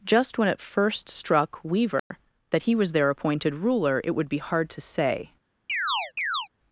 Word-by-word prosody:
Just 230 +6 +3
when 220 - +4
it 180 - 0
first 205 +1 -1
struck 155 -2 +1
Weaver 195 +7 -1 0.3
that - - +1
he 230 - +2
was 205 -6 +1
their 145 -3 +3
appointed 150 +1 -1
ruler 155 - +1
it 170 - -1
would 160 -3 -2
be 145 - -2
hard 165 +1 -2
to - - -10
say. - - -2
165 Hz, 160 wpm, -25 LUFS, 150-215 Hz, 0.3 s, when